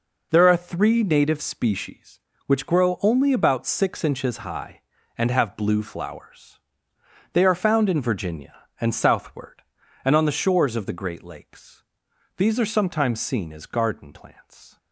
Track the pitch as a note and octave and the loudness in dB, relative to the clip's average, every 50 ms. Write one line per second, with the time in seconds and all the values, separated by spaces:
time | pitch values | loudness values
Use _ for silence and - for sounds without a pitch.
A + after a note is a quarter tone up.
0 | _ _ _ _ _ _ D#3+ E3 F3+ F3+ F3+ F3 - - - E3+ G3+ A3 A#3 A#3 | _ _ _ _ _ _ 4 6 6 6 6 4 0 -8 -2 2 2 4 4 2
1 | A3 F#3 D#3 D3 D3 C#3+ D#3 C#3+ - - - _ B2+ A2+ G2+ - - - - _ | 2 2 2 2 4 2 0 -4 -6 -12 -6 _ 0 0 0 -2 -6 -12 -14 _
2 | _ - - _ _ _ _ _ _ - C#3 C3 - - - F3+ F3+ C4+ - - | _ -20 -20 _ _ _ _ _ _ 0 0 0 0 0 2 2 2 2 0 0
3 | - G#3 A#3+ B3+ C#4 C#4 C4+ G3+ E3 D3 C3 B2+ - - - - G3 F#3 - - | 0 2 2 2 2 2 2 2 2 2 0 0 -4 -8 -2 -2 -2 -2 -2 -4
4 | - D3+ C#3 - - B2+ A#2 - - F#2+ E2 D2+ - - - _ _ _ _ _ | -2 -2 -2 0 -2 -4 -4 -4 -10 -8 -8 -8 -10 -12 -18 _ _ _ _ _
5 | _ _ _ - A#2 A#2+ B2 B2+ A#2+ G2 - - G#2+ G#2 G#2+ G#2+ G#2 - - E2+ | _ _ _ -2 -2 0 2 0 0 0 -2 -4 0 0 0 0 -2 -6 -8 -8
6 | D2 D2 D2 D2+ - - - - - - - _ _ _ _ _ _ _ _ _ | -8 -8 -10 -14 -18 -20 -20 -20 -20 -20 -20 _ _ _ _ _ _ _ _ _
7 | _ _ _ - _ _ _ F3 F#3 F#3+ F3+ - - G#3+ A3 A3 G#3+ G3 F3 D3+ | _ _ _ -20 _ _ _ 2 2 2 2 2 0 2 2 2 2 2 0 0
8 | A#2+ A#2+ G#2+ F2 F#2 F2+ E2 D2+ C#2 - - - _ _ _ _ A#2 A#2 A2 - | 0 0 -2 -2 -2 -6 -6 -8 -12 -16 -20 -20 _ _ _ _ -2 -2 -2 2
9 | - C#3+ A#2 G#2 - - _ - - - _ _ _ _ _ _ _ _ _ _ | 2 2 2 0 -2 -14 _ -16 -18 -18 _ _ _ _ _ _ _ _ _ _
10 | _ C3+ D3 D#3 D#3 D3+ C3+ - - F#3+ F3+ F3+ D3+ B2 A2 A#2 G2 A#2 F#2 F2 | _ 2 2 2 2 0 -2 -2 -2 0 2 2 0 0 -2 -4 -4 -4 -8 -6
11 | G2 F2+ E2+ E2+ E2 F2 E2 D#2 - _ - - - - - _ _ _ _ _ | -6 -8 -8 -8 -14 -16 -16 -16 -18 _ -20 -20 -20 -20 -20 _ _ _ _ _
12 | _ _ _ _ _ _ _ - F#3+ A3 G#3+ B3 A3+ G#3 - A3 G3+ F3 - D#3 | _ _ _ _ _ _ _ 0 0 0 2 0 -2 0 0 -2 -2 0 0 0
13 | C#3+ B2 A#2 - - - B2+ A2 F2 D#2 D#2 D#2 - - - A#2 A2+ A2 G2+ - | 0 0 0 -4 -4 -4 -4 -4 -4 -6 -10 -14 -16 -6 -2 0 0 0 -2 -6
14 | - C#2+ C#2+ - - - - - _ _ - - - - _ _ _ _ | -12 -20 -20 -20 -20 -20 -20 -20 _ _ -20 -20 -20 -20 _ _ _ _